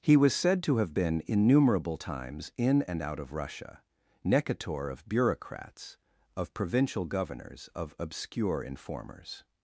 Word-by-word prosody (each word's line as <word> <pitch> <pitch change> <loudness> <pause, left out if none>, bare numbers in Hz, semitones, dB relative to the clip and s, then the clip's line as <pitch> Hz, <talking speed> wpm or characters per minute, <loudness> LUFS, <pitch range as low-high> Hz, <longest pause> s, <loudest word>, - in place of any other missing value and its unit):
He 150 -1 +8
was 140 -2 +6
said 180 0 +3
to 145 -6 +2
have 105 -9 0
been 80 -3 +1
innumerable 110 - +5
times 70 +2 -8
in 135 +4 +4
and 85 -3 -5
out 75 +1 -5
of 70 0 -10
Russia, 75 -3 -8 0.4
Necator 70 -2 0
of 65 - -11
bureaucrats, - - -2 0.4
of - - -5
provincial 125 -1 0
governors, 95 0 -6
of - - -7
obscure - - -3
informers. 70 +1 -11
90 Hz, 135 wpm, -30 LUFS, -, 0.4 s, He